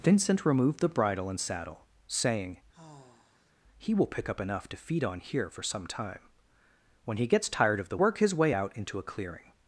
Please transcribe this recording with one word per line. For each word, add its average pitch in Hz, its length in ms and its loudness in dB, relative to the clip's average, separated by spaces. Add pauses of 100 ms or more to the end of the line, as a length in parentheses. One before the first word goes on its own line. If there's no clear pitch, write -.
Vincent 196 440 4
removed 139 320 4
the 170 100 2
bridle 98 400 2
and 95 100 -6
saddle, 87 460 -8 (220)
saying: 98 520 -2 (1160)
"He - 160 -2
will 196 140 4
pick - 220 -6
up 104 100 -4
enough 98 300 -4
to - 80 -12
feed 160 260 -4
on 92 160 -4
here 101 300 -4
for - 120 -14
some 95 260 -8
time. 101 340 -10 (840)
When 110 140 -4
he 120 100 0
gets 208 220 2
tired 107 320 2
of 92 80 -8
the 101 80 -6
work 208 220 2
his 202 160 2
way 156 180 2
out 98 240 -2
into 104 220 -8
a 95 60 -6
clearing." - 500 -10 (140)